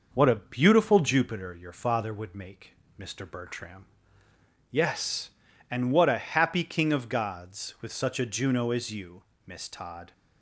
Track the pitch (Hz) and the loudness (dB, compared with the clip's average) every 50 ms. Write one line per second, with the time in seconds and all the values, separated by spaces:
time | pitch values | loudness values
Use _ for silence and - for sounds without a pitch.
0 | _ _ _ 127 143 131 117 104 - _ - 120 147 196 220 226 214 - 214 196 | _ _ _ 4 4 4 4 2 -2 _ 0 6 8 8 8 8 6 6 4 4
1 | 147 127 131 135 123 - 113 98 95 90 87 85 90 87 - - - 123 117 113 | 4 4 2 2 2 0 -4 -8 -8 -10 -12 -12 -16 -16 -16 -4 -2 0 0 0
2 | 104 110 107 101 107 98 87 101 95 92 95 _ - - _ _ _ _ _ - | -2 -4 -8 -8 -10 -10 -10 -14 -14 -14 -16 _ -20 -20 _ _ _ _ _ -16
3 | 95 - - - 95 82 - 90 90 90 - - - 85 90 95 98 _ _ _ | -14 -14 -12 -14 -14 -12 -12 -14 -12 -12 -14 -14 -14 -16 -16 -20 -20 _ _ _
4 | _ _ _ _ _ _ _ _ _ _ _ _ _ _ - 139 170 151 - - | _ _ _ _ _ _ _ _ _ _ _ _ _ _ 0 0 0 0 -2 -6
5 | - - - - - - _ _ _ _ _ _ _ _ 123 123 123 123 135 170 | -8 -6 -6 -8 -10 -14 _ _ _ _ _ _ _ _ -4 -2 0 4 4 6
6 | 175 147 120 104 - - - 156 165 165 - 175 165 - - - 156 156 151 139 | 6 6 4 0 -4 0 2 2 2 2 0 -4 -4 -2 -2 0 0 2 0 -2
7 | 117 107 127 120 107 101 92 87 87 92 95 - - - - _ - 110 - - | -2 -2 -2 -2 -2 -2 -6 -10 -14 -16 -14 -14 -14 -14 -12 _ -14 -12 -6 -4
8 | - 127 - - 127 107 98 110 131 135 127 123 120 120 120 120 113 107 107 104 | -4 -4 -2 -4 -4 -4 -4 -2 0 0 0 0 0 0 -2 -2 -4 -6 -8 -10
9 | 92 87 87 92 _ _ _ _ _ - 90 82 - - - - 90 87 85 85 | -10 -12 -16 -20 _ _ _ _ _ -16 -14 -14 -14 -14 -12 -12 -12 -12 -12 -12
10 | 87 - _ _ _ _ _ _ | -16 -18 _ _ _ _ _ _